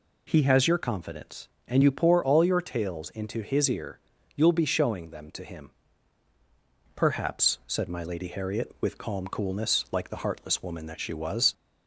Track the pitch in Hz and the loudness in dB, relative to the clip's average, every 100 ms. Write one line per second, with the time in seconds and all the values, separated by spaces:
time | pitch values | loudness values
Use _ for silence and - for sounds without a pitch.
0 | _ _ - 156 139 135 131 170 - 98 | _ _ 2 4 6 4 4 2 0 -4
1 | 82 76 - - - _ - 127 139 135 | -6 -10 -12 -16 -18 _ 0 4 4 6
2 | 165 175 135 151 175 180 170 120 101 85 | 4 4 4 4 4 0 -2 -2 -2 -4
3 | 113 110 107 117 101 139 135 95 73 - | -8 -8 -6 -6 0 0 2 -2 -4 -12
4 | _ _ _ - 165 165 151 - 135 98 | _ _ _ 2 4 4 0 2 0 0
5 | 82 78 76 - 90 87 71 _ _ _ | -6 -12 -12 -14 -12 -12 -14 _ _ _
6 | _ _ _ _ _ _ _ _ _ - | _ _ _ _ _ _ _ _ _ 0
7 | 156 - 82 - - - - - 92 87 | 0 2 -4 0 0 0 -6 -4 -4 -4
8 | 85 87 90 - 95 104 - - 104 - | -4 -6 -6 -4 -4 -2 -4 -4 -4 -4
9 | - 98 90 - 98 95 110 - - 95 | -6 -4 -4 -4 -2 -2 -2 -2 -2 -4
10 | - 104 107 - 90 - 90 82 80 82 | -4 -6 -4 -4 -4 -4 -4 -8 -8 -8
11 | - 80 80 104 - - _ _ | -8 -6 -4 0 -2 -2 _ _